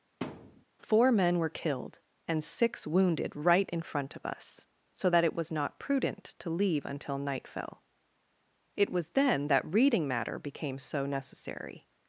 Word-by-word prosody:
Four 235 +4 +5
men 175 -5 +4
were 165 -1 0
killed 145 -5 -4 0.3
and 160 -2 0
six 235 +6 -1
wounded 175 0 +2
right 175 +5 +4
in 170 -1 -3
front 145 -4 -5
of - - -9
us, - - -8 0.3
so 185 - +1
that 170 -1 +5
it 165 - +2
was 165 -1 -4
not 150 -2 -2
prudent 260 -8 -2
to 170 - -5
leave 170 -3 +1
until 140 0 -5
night 140 -1 -4
fell. - - -9 0.9
It 200 - +3
was 175 -3 -2
then 260 - +3
that 140 +4 +2
reading 230 - +5
matter 120 -3 -2
became 140 -1 -6
so 140 +1 -2
necessary. 135 -1 -7
165 Hz, 160 wpm, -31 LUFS, 140-190 Hz, 0.9 s, Four